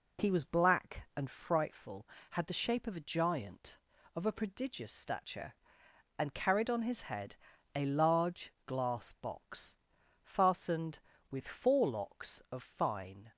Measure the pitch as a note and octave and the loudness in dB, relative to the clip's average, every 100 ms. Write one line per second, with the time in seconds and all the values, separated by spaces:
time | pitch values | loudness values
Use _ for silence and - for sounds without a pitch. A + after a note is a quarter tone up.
0 | _ - G#3 F3+ C3+ E3+ F3+ F3 - - | _ -2 2 2 2 4 6 4 0 -14
1 | - - C#3 - - D#3+ D#3 - - G2 | -10 -6 -6 -8 0 2 2 -6 -10 -10
2 | - - - - E3+ F3 - A#3+ A#3 F3 | -12 -20 -6 -4 -2 -2 0 0 -2 -8
3 | - E3 E3 D#3+ G2 F2 - - _ _ | -4 2 2 2 -4 -8 -10 -10 _ _
4 | - - G3 - G#3+ - C4 - G#2 - | -8 -2 -2 0 -4 -2 -6 -6 -6 -4
5 | - - - G2+ - - _ _ - _ | -4 -4 -6 -10 -10 -14 _ _ -20 _
6 | _ - D3 - - G3 A#3 A#3+ A3+ A#3+ | _ -4 -4 0 2 4 2 0 -2 -4
7 | - G#2+ G2+ - - _ _ C#3+ C#3 C#3+ | -4 -6 -6 -12 -20 _ _ -2 0 4
8 | D#3+ E3 F3 F3 - _ - C3 B2 B2 | 6 4 2 -4 -14 _ -6 -2 0 -2
9 | - - A#2 - _ - - - _ _ | -6 -6 -8 -8 _ -6 -6 -8 _ _
10 | _ _ - - F#3 F3+ - E3 D#3+ - | _ _ -6 4 4 4 0 0 -2 -8
11 | _ _ _ C3+ - - B3 C#4 F3+ A2 | _ _ _ -8 -8 0 4 4 4 0
12 | G2 _ - - - C3 - - D#3 G#2 | -6 _ -8 -8 -10 -12 -12 -2 -2 -2
13 | F#2+ G2 A2 | -8 -14 -18